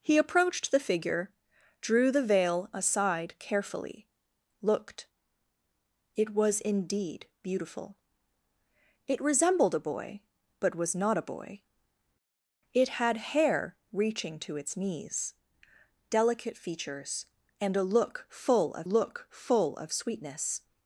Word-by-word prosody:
"He 305 -1 +4
approached 355 +4 +3
the 275 - +6
figure, 180 - -1 0.5
drew 240 +4 +4
the 285 +1 +3
veil 185 -4 +3
aside 190 -3 +1
carefully, 205 +1 -5 0.5
looked; - - -1 1.1
it 215 -1 +1
was 210 0 +2
indeed 200 -4 -3 0.2
beautiful. 190 +1 -6 1.1
It 270 -1 -1
resembled 300 - +5
a - - +1
boy, 155 +7 -7 0.4
but 190 -2 +1
was 170 +1 0
not 210 +4 +2
a - - -4
boy. 200 0 -11 1.1
It 255 0 +3
had 235 -1 +2
hair 285 - +1
reaching 205 -6 -2
to 155 - -7
its 145 +4 -6
knees, 190 0 -4 0.8
delicate 230 +1 +1
features, 155 -5 -6 0.3
and 200 -1 -1
a 195 - +3
look 235 - +1
full 250 -4 +2
of 180 - -9
look 230 - 0
full - - +1
of - - -11
sweetness. - - -3
205 Hz, 120 wpm, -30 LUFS, 185-240 Hz, 1.1 s, the